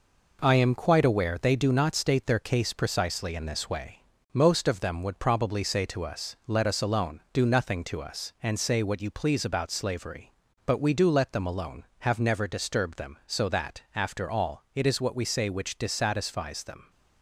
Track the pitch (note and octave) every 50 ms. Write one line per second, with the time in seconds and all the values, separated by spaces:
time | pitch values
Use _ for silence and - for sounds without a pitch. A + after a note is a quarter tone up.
0 | _ _ _ _ _ _ _ - C#3 C3+ C3 B2+ B2 B2 B2 - - - E3 D#3+
1 | D3 C3 G#2+ G#2 F2+ E2+ E2+ F2 - B2+ C3 A#2+ C#3 C3+ B2+ C3 C#3+ D#3 - -
2 | - - C#3 C3+ _ - A#2+ G#2 _ - B2+ B2 A2 - - - - - - -
3 | F#2 E2+ - - - F2 E2 E2 D#2 D2+ D2 - - - F#2 D2 C2 C#2+ - _
4 | _ _ _ _ _ _ - A#2+ D3 F3 E3+ - - D#3+ B2 F#2 - F#2 E2+ E2+
5 | F2+ G2+ G2 _ - B2+ A#2+ A2 A#2 G2 G#2 G#2 F#2+ - - G#2 F#2+ - - G2+
6 | E2 D2 - - - - - _ _ - G#2+ A2 G#2+ G#2 F#2+ - - G2+ A2 G#2+
7 | F#2 D#2 D#2 - _ _ _ C3+ B2 A#2+ A#2+ B2+ - - G2+ F2 E2+ - - E2
8 | C#2+ - - - - - _ _ - A2+ G#2+ G2+ - - B2 A#2 G#2+ G2 G#2 E2+
9 | G2+ G#2 _ - - D3+ D3 B2+ - A2 F#2 F2 E2+ - - - - G2+ F2+ E2
10 | - E2 D2+ - - _ _ _ _ _ _ _ _ - B2+ - C#3 D3+ C#3+ B2+
11 | F#3 F3+ D3+ C#3 C3 - - A2 F#2 F2+ F2 F#2+ F2 D2+ B1+ B1 - _ _ _
12 | - B2 A#2 A2+ A#2 A#2 A2 F#2+ - F2 - F#2+ - - - A#2 F#2+ E2+ E2 -
13 | D2 C#2 C#2 _ _ - - - A2+ F#2+ E2+ F2+ D#2 - _ - _ _ _ G#2+
14 | G2 - - - F#2+ - A2 A2 F#2 D#2 D2 - _ _ _ C#3 C3 C3+ C3+ -
15 | B2+ B2 - B2+ A#2 - - C3 A2 G2+ F#2 F#2+ F#2+ - - _ A#2 G#2 - -
16 | A#2+ G#2+ G#2 G#2 - - - A2 D#2 D2 C#2+ - - - - - - _ _ _
17 | _ _ _ _